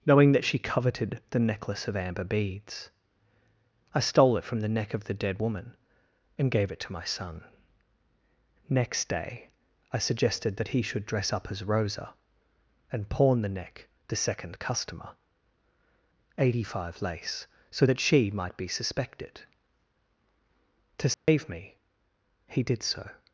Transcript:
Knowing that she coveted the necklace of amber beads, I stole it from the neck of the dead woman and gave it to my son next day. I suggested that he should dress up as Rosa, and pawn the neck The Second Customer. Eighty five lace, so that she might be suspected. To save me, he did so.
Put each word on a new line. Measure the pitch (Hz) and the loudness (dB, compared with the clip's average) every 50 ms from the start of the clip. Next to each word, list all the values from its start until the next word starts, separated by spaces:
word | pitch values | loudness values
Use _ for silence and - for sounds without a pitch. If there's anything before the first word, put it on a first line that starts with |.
| _ | _
Knowing | 151 143 139 143 143 | 8 8 10 10 10
that | 139 127 - | 8 6 4
she | - - | 2 -2
coveted | 123 - - - - 123 127 - - 120 101 107 110 _ _ | -2 -2 0 0 2 2 2 0 0 -4 -4 -4 -8 _ _
the | - 123 | 0 2
necklace | 117 110 107 - - - 101 - - | 2 2 0 -2 -6 -8 -6 -6 -6
of | - 101 | -4 -4
amber | 101 90 90 87 - - | -4 -4 -4 -4 -6 -4
beads, | 98 107 107 104 95 92 101 - - - - - - _ _ _ _ _ _ _ _ _ _ _ _ _ _ _ _ _ _ _ _ - | 0 0 0 0 -2 -4 -10 -12 -14 -16 -16 -16 -18 _ _ _ _ _ _ _ _ _ _ _ _ _ _ _ _ _ _ _ _ -2
I | 147 | 0
stole | - - - 156 135 131 117 | 0 4 6 8 8 8 6
it | 87 - | 2 -2
from | - 123 110 | -4 -4 -2
the | 107 107 | -2 0
neck | 110 110 104 - - | 0 -2 -2 -2 -6
of | 107 - | -6 -4
the | - 101 | -6 -4
dead | 101 - 98 95 104 | -2 -2 -2 -2 -2
woman | 110 113 107 90 - 120 - _ _ _ _ _ _ _ _ _ _ _ _ | -2 -2 -2 -6 -8 -12 -18 _ _ _ _ _ _ _ _ _ _ _ _
and | - 139 127 - | 0 0 2 2
gave | 110 101 95 | 2 0 0
it | 113 - | -4 -10
to | - - 95 | -10 -10 -10
my | 82 - | -8 -6
son | - - - 95 87 80 85 - - _ _ _ _ _ _ _ _ _ _ _ _ _ _ _ _ _ _ _ _ _ _ _ - | -8 -8 -6 -8 -10 -10 -12 -16 -18 _ _ _ _ _ _ _ _ _ _ _ _ _ _ _ _ _ _ _ _ _ _ _ 0
next | 139 127 120 - - - - _ | 2 2 2 0 -2 -6 -2 _
day. | 107 82 80 - - 117 - _ _ _ _ _ _ _ _ _ | -4 -4 -4 -6 -10 -12 -16 _ _ _ _ _ _ _ _ _
I | - 110 | -4 -4
suggested | - - 120 110 - 110 - - - 113 95 | -2 -2 0 0 0 0 0 -2 -4 -4 -4
that | - 110 - | -4 -6 -2
he | - 127 | -2 -2
should | 110 - - 107 104 | -2 -2 -6 -6 -6
dress | - 117 107 98 - | -4 -4 -4 -2 -2
up | - 98 - - | -4 -4 -6 -8
as | 104 98 95 | -10 -8 -2
Rosa, | 98 107 110 107 101 - - - - - _ _ _ _ _ _ _ _ _ _ _ _ _ _ _ | 0 0 2 2 0 -4 -8 -10 -14 -16 _ _ _ _ _ _ _ _ _ _ _ _ _ _ _
and | - 110 104 | -6 -6 -4
pawn | - - - 139 135 127 120 | -4 2 4 4 6 6 2
the | 107 | 0
neck | 101 98 92 85 - _ - - _ _ _ _ | -2 -4 -6 -8 -12 _ -20 -20 _ _ _ _
The | - 110 | -6 -6
Second | 104 - - 101 - - 87 90 - | -2 -2 -4 -4 -4 -8 -12 -12 -8
Customer. | - - 120 - - - - 85 - - - _ _ _ _ _ _ _ _ _ _ _ _ _ _ _ _ _ _ _ _ _ _ _ _ | -6 -4 -4 -4 -4 -6 -10 -12 -14 -16 -18 _ _ _ _ _ _ _ _ _ _ _ _ _ _ _ _ _ _ _ _ _ _ _ _
Eighty | - 143 127 117 120 104 - - | 2 2 4 4 2 -4 -4 -6
five | 101 87 85 82 - | -6 -6 -6 -6 -6
lace, | - 90 82 76 - - - - - _ _ _ _ _ | -6 -6 -6 -6 -8 -10 -10 -10 -12 _ _ _ _ _
so | - - 147 | 2 4 4
that | 123 131 - | 4 4 2
she | - - 160 143 113 101 | 2 4 4 4 4 4
might | 104 101 90 90 - | 0 -4 -6 -6 -6
be | - 92 | -8 -8
suspected. | 92 - - 113 - - - 120 - - - - - _ - - _ _ _ _ _ _ _ _ _ _ _ _ _ _ _ _ _ _ _ _ _ _ _ _ _ _ _ _ _ _ | -6 -6 -6 -6 -4 -4 -4 -4 -6 -8 -16 -16 -16 _ -20 -20 _ _ _ _ _ _ _ _ _ _ _ _ _ _ _ _ _ _ _ _ _ _ _ _ _ _ _ _ _ _
To | - - | -2 -2
save | 135 - _ _ - 160 147 - | -2 -2 _ _ 4 4 4 2
me, | - 87 82 101 - - _ _ _ _ _ _ _ _ _ _ _ _ _ _ | -6 -10 -12 -12 -16 -20 _ _ _ _ _ _ _ _ _ _ _ _ _ _
he | _ - 135 120 | _ -2 -2 0
did | - 123 - | 0 -2 -2
so. | - - - - - - - _ _ _ | -2 -6 -6 -6 -8 -14 -16 _ _ _